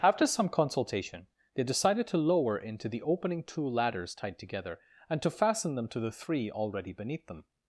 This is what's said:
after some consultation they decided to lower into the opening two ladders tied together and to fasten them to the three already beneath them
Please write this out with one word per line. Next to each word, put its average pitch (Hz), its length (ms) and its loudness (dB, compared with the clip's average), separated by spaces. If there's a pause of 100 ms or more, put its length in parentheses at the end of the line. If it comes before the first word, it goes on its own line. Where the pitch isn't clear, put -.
after 208 220 6
some 208 240 2
consultation - 760 0 (280)
they 131 80 2
decided 196 440 2
to 190 100 0
lower 151 400 4
into 110 320 -6
the 113 140 -4
opening 170 400 0
two 151 240 -4
ladders 117 480 0
tied 101 240 -6
together 92 420 -8 (300)
and 160 120 -2
to 170 80 2
fasten 214 460 2
them 117 140 -2
to 123 100 -4
the 113 120 -2
three 131 380 -4
already 98 440 -4
beneath 131 320 -8
them 78 180 -14 (240)